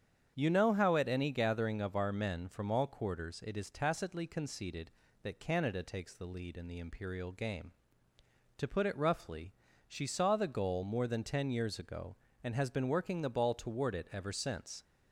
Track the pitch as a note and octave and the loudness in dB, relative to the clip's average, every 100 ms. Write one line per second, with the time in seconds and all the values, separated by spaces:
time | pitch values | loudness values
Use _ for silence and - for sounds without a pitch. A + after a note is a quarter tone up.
0 | _ _ _ - D3+ F3+ A3+ G3+ G3 E3 | _ _ _ 0 4 6 6 6 6 6
1 | B2 C3 C#3+ B2 A2 A2 A2+ G#2+ G2+ G2+ | 4 2 2 4 2 4 2 0 0 2
2 | G2+ G2+ G#2 E2+ F2+ - G2+ A2+ C#3 - | 0 2 0 0 -4 -4 0 2 0 -2
3 | G#2+ E2+ E2 - - G#2 F#2+ - C#3+ D#3+ | -2 -2 -6 -6 -6 -6 -6 -2 -2 0
4 | F#3 E3+ E3+ E3+ D3 - F#2 E2 D#2+ _ | -4 -6 -6 -6 -6 -6 -6 -6 -12 _
5 | _ _ G#2 - - E3+ C#3+ F#2 D#2+ G2 | _ _ -2 0 2 4 4 0 -4 -6
6 | E2+ - F2 F2+ F2 F2 E2+ E2+ E2+ - | -6 -10 -8 -6 -6 -6 -6 -6 -8 -6
7 | F#2+ F#2 F2+ F#2 A2+ F2+ E2 - _ _ | -4 -4 -4 -2 -4 -4 -8 -16 _ _
8 | _ - _ _ _ - C3+ G3 G3+ - | _ -20 _ _ _ -6 -2 0 0 2
9 | D3+ E3+ - D#2+ F2+ _ _ _ _ - | 2 2 -4 -8 -8 _ _ _ _ -6
10 | C#3 - F#3 G#3+ F#3+ A#2+ F#2+ F2+ F#2+ A#2 | -4 2 2 4 2 0 0 0 0 0
11 | B2 A#2 A2 C#3+ C#3 A#2+ A2+ - - E2 | 0 0 0 -2 0 0 0 -4 -8 -8
12 | F2 F#2+ _ _ B2 A#2 C3+ C#3 C3 D#3+ | -8 -12 _ _ -4 -2 0 0 0 0
13 | F3+ F3+ C#3+ B2 A#2+ A#2 B2 A2+ C3+ F#2 | 0 -2 0 2 2 2 -4 -2 0 -2
14 | - G2+ F#2+ - C#3 G2+ - - _ _ | -6 -6 -4 -4 -4 -4 -8 -14 _ _
15 | _ | _